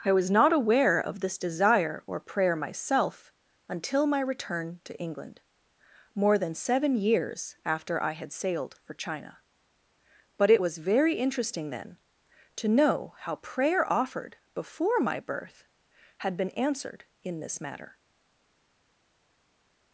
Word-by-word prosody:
I 195 - +3
was 190 -1 +3
not 260 +10 +7
aware 275 -3 +5
of 200 - -5
this 190 0 -3
desire 180 -1 +3
or - - -5
prayer 185 -4 +1
myself 165 - -2 0.4
until 275 - 0
my 290 -1 +2
return 175 -11 -4
to - - -13
England, 160 -5 -9 0.7
more 205 0 +4
than 165 -4 -3
seven 260 - +1
years 220 0 0
after 160 +1 -2
I 155 - -1
had 160 -2 -10
sailed 185 -4 -4
for - - -15
China; - - -8 1.0
but 200 0 +5
it 225 -4 +8
was 175 -2 -2
very 235 - +3
interesting 240 - -2
then 125 - -10 0.6
to 220 - -3
know 275 +8 +3
how - - -5
prayer 295 +8 +1
offered - - -2 0.2
before 415 +9 -1
my - - 0
birth - - -9 0.6
had 185 -2 -2
been 190 -1 -2
answered 280 +1 -3 0.2
in 180 -3 -7
this 150 - -6
matter. - - -11
200 Hz, 135 wpm, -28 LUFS, 170-265 Hz, 1.0 s, it